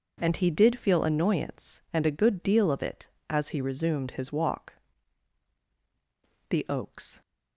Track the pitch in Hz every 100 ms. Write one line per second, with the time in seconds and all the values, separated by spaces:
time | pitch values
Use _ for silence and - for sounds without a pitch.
0 | _ - 170 - 175 156 226 247 - 175
1 | 160 151 180 180 - - - - _ 165
2 | 151 147 220 190 196 214 196 139 - -
3 | - _ - 156 147 147 135 135 165 147
4 | 131 - 127 147 160 - - _ _ _
5 | _ _ _ _ _ _ _ _ _ _
6 | _ _ _ _ _ 160 - 143 104 -
7 | - - _ _ _